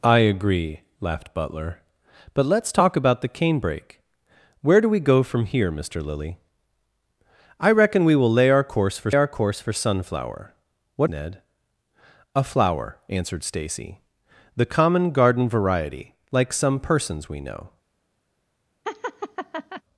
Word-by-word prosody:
"I 115 Hz, 0 st, +7 dB
agree," 95 Hz, -7 st, 0 dB, 0.2 s
laughed -, -, -7 dB
Butler. 80 Hz, +3 st, -7 dB, 0.5 s
"But 140 Hz, -1 st, +1 dB
let's 220 Hz, +6 st, +1 dB
talk 185 Hz, +1 st, +4 dB
about 130 Hz, -2 st, +2 dB
the 130 Hz, -, -2 dB
canebrake. 130 Hz, -, -3 dB, 0.6 s
Where 180 Hz, +8 st, +6 dB
do 230 Hz, -, +2 dB
we 215 Hz, -1 st, +2 dB
go 135 Hz, -5 st, +5 dB
from 125 Hz, -2 st, -2 dB
here, 105 Hz, -1 st, -1 dB
Mister 80 Hz, +1 st, -8 dB
Lilly?" 75 Hz, +3 st, -9 dB, 1.2 s
"I 200 Hz, +6 st, +5 dB
reckon 215 Hz, -3 st, +5 dB
we 160 Hz, -2 st, +6 dB
will 125 Hz, -5 st, +3 dB
lay 125 Hz, +3 st, +5 dB
our 135 Hz, +1 st, +5 dB
course 100 Hz, -7 st, -2 dB
for -, -, -5 dB
our 145 Hz, +1 st, +5 dB
course 105 Hz, -6 st, -3 dB
for 110 Hz, -, -6 dB
Sunflower." 95 Hz, -, -5 dB, 0.4 s
"What -, -, +1 dB
Ned. 80 Hz, +4 st, -11 dB, 0.9 s
"A 135 Hz, -, +3 dB
flower," -, -, -1 dB
answered 95 Hz, -3 st, -5 dB
Stacy. 75 Hz, +1 st, -8 dB, 0.5 s
"The 120 Hz, -, +1 dB
common 175 Hz, +4 st, +3 dB
garden 125 Hz, -4 st, +3 dB
variety, 95 Hz, -9 st, -2 dB, 0.2 s
like 130 Hz, -1 st, 0 dB
some 135 Hz, -1 st, +1 dB
persons 135 Hz, -, -2 dB
we 75 Hz, -1 st, -11 dB
know." 70 Hz, -, -14 dB
120 Hz, 135 wpm, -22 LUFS, 90-140 Hz, 1.2 s, I